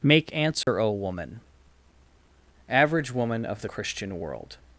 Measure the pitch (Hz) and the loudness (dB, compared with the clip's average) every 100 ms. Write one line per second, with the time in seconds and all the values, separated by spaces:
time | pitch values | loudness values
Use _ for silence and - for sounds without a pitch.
0 | 143 156 156 - 156 - - 98 110 101 | 8 6 4 -2 -2 0 0 2 0 0
1 | 98 92 78 120 - - - _ _ _ | -4 -6 -8 -14 -18 -20 -20 _ _ _
2 | - _ _ _ _ _ - 127 151 165 | -20 _ _ _ _ _ 0 4 4 2
3 | 131 123 117 117 113 104 107 - - - | 0 -2 0 -2 -2 -6 -6 -6 -8 -6
4 | 98 90 80 58 50 - - | -8 -6 -8 -8 -12 -20 -20